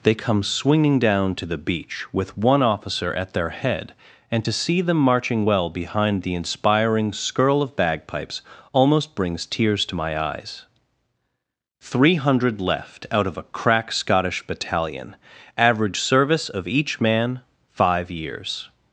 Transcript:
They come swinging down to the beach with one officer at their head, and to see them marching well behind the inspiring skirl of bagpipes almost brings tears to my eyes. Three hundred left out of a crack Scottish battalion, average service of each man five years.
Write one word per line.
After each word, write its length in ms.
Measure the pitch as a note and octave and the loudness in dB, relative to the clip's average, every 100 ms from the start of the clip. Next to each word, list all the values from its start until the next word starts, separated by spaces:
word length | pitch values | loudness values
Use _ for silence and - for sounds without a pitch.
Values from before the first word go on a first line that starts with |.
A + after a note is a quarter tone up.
They 120 | A2 | 4
come 260 | A2 - G#2 | 2 0 0
swinging 560 | G2 - C3+ D#3 D3+ C#3 | 0 -2 2 4 4 4
down 380 | A2+ G2 F#2+ | 4 2 0
to 100 | F2+ | -2
the 140 | E2+ D#2+ | -6 -6
beach 520 | D#2+ E2+ - - - | -2 -4 -6 -12 -4
with 260 | F#2+ F#2+ - | -4 -4 0
one 260 | A2+ C#3 | 2 4
officer 500 | B2 G2+ G2 - F2 | 2 0 -4 -4 -4
at 200 | F2 F#2 | -4 -4
their 160 | F#2+ E2+ | -4 -4
head, 440 | - C3 E2+ - - - - _ | -4 -4 -4 -8 -20 -20 -20 _
and 120 | A#2 | -2
to 80 | A2+ | -2
see 280 | G#2+ - F3 | -4 0 0
them 180 | F3 E3 | 2 2
marching 500 | C3+ B2 - A#2 | 4 2 0 0
well 260 | G#2+ G2+ E2+ | 2 2 0
behind 540 | F2 E2+ G#2+ G#2+ G2 | -6 -4 0 0 0
the 100 | F2+ | -2
inspiring 760 | F2+ D#2+ - G#2+ G#2+ A2+ A2 G#2+ | -4 -6 -2 2 2 2 0 -2
skirl 500 | F#2+ - - C3+ C#3+ | -4 -6 0 2 2
of 140 | C#3 - | 0 0
bagpipes 680 | E2+ D#2+ - D2+ D#2 - - - - | 0 -2 -6 -8 -8 -14 -16 -20 -2
almost 420 | C3 C3+ D#3 D3 | 4 4 4 0
brings 320 | - F2+ E2+ - | -2 -2 -2 -6
tears 400 | - A2 G2+ - | 0 0 0 -2
to 100 | F2+ | -4
my 220 | D#2+ D#2 | -4 -2
eyes. 480 | D#2 D2 - - - _ _ _ _ _ _ _ _ _ _ _ | -4 -6 -12 -18 -20 _ _ _ _ _ _ _ _ _ _ _
Three 360 | - B2 D3 F3 | -4 4 4 4
hundred 440 | C3+ C3 B2 G#2 | 2 2 0 -2
left 460 | F#2 D2 - - - | -2 -2 -6 -20 -4
out 160 | G#2+ F#2+ | -2 -2
of 100 | D#2 | -6
a 60 | |
crack 480 | - - A#2+ A2+ A2+ | -12 -4 2 2 0
Scottish 520 | - - F#2+ F2+ - - | -8 0 0 0 -6 -10
battalion, 680 | - - E2+ E2 C2+ B1+ - - - - - | -10 -4 -4 -4 -6 -14 -18 -20 -20 -14 2
average 440 | A#2 A2 G#2+ - | 4 4 -2 -2
service 500 | - C3 C#3 D#3+ - | 2 2 4 0 -2
of 160 | G2+ F2+ | -8 -2
each 340 | B2+ D3 - | -2 -2 0
man 420 | A2 A2 A#2+ B2+ _ _ _ | 2 2 0 -4 _ _ _
five 400 | - F#2 F2 F2+ | 2 2 2 -2
years. 600 | E2+ D#2 - - - - _ _ | -8 -8 -10 -10 -12 -12 _ _